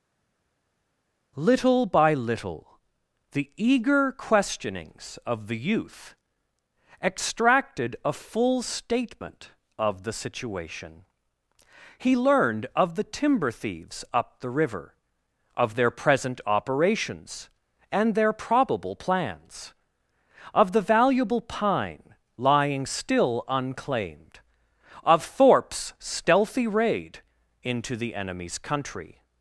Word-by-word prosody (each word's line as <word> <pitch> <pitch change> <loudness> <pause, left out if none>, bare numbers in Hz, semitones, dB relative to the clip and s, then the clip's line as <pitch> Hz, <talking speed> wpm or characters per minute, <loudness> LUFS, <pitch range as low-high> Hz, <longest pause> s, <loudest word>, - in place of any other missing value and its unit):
Little 250 0 +3
by 155 -4 +5
little 120 -5 -6 0.5
the 140 -1 -4
eager 270 +5 +3
questionings 195 - -2
of 110 -3 -5
the 115 - -4
youth 170 - -5 0.9
extracted 245 +4 +1
a - - 0
full 250 +2 -1
statement 235 +1 -6 0.3
of 105 -3 -2
the 115 - -5
situation. 85 -2 -9 0.9
He 255 +1 +3
learned 245 - +3
of 175 -2 +2
the 210 - -2
timber 270 +4 0
thieves 90 -7 -10
up - - -2
the 125 - -6
river, 155 +4 -3 0.6
of 120 -3 0
their 120 -1 +3
present 130 -3 +1
operations; 135 - -1 0.4
and 220 +3 +2
their 215 0 +3
probable 230 - 0
plans; 185 - -5 0.8
of 210 -4 +5
the 225 - +3
valuable 240 +3 +3
pine 170 - -3 0.2
lying 140 +1 +2
still 125 - 0
unclaimed; 130 - -5 0.6
of 165 0 +5
Thorpe's 265 -1 +4
stealthy 220 +4 +1
raid 215 - -1 0.4
into 125 0 -4
the 115 0 -6
enemy's 90 -3 -7
country. 145 -2 -7
155 Hz, 100 wpm, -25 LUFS, -, 0.9 s, by